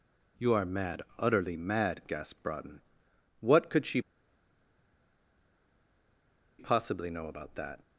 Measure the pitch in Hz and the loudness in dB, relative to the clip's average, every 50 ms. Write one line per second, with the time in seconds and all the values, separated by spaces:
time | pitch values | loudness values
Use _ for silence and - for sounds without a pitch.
0 | _ _ _ _ _ _ _ - 120 120 113 104 92 87 92 98 95 90 80 73 | _ _ _ _ _ _ _ -2 2 4 4 4 2 0 -2 -4 -2 -4 -6 -8
1 | - _ - - 110 120 117 101 87 90 85 82 85 95 104 110 107 92 80 - | -10 _ -6 0 2 4 4 4 2 0 -4 -4 -4 -2 0 2 2 0 0 -4
2 | - - 85 78 76 - - _ _ 82 78 73 76 76 73 76 _ _ _ _ | -6 -6 -6 -6 -6 -10 -14 _ _ -6 -6 -4 -8 -12 -16 -18 _ _ _ _
3 | _ _ _ _ _ _ _ _ - 110 143 170 - - - 156 127 - - 131 | _ _ _ _ _ _ _ _ 4 6 6 6 6 4 0 0 0 2 -2 -2
4 | - _ _ _ _ _ _ _ _ _ _ _ _ _ _ _ _ _ _ _ | -4 _ _ _ _ _ _ _ _ _ _ _ _ _ _ _ _ _ _ _
5 | _ _ _ _ _ _ _ _ _ _ _ _ _ _ _ _ _ _ _ _ | _ _ _ _ _ _ _ _ _ _ _ _ _ _ _ _ _ _ _ _
6 | _ _ _ _ _ _ _ _ _ _ _ - - - 123 113 - - 104 90 | _ _ _ _ _ _ _ _ _ _ _ -20 0 2 2 2 2 -2 -4 -4
7 | 87 87 85 85 80 78 76 76 76 - - 85 76 71 69 - _ _ _ | -4 -6 -6 -6 -6 -8 -8 -10 -12 -10 -8 -8 -8 -8 -10 -14 _ _ _